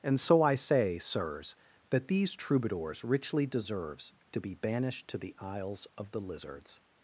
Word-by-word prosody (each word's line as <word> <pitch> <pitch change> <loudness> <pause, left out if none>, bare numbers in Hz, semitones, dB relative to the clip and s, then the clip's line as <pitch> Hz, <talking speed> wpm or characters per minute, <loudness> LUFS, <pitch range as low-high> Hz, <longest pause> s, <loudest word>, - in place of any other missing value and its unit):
And 135 -1 +3
so 165 +4 +8
I 145 -3 +6
say, 125 - +3
sirs, - - -3 0.3
that 130 0 +2
these 190 -1 +2
troubadours 110 - -1
richly 140 +4 +1
deserves 105 - -4 0.2
to - - -2
be 100 -2 -8
banished 125 +6 -2
to - - -4
the - - -11
isles 100 0 -7
of 105 -1 -10
the 110 - -4
lizards. 95 - -11
120 Hz, 160 wpm, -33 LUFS, 100-135 Hz, 0.3 s, so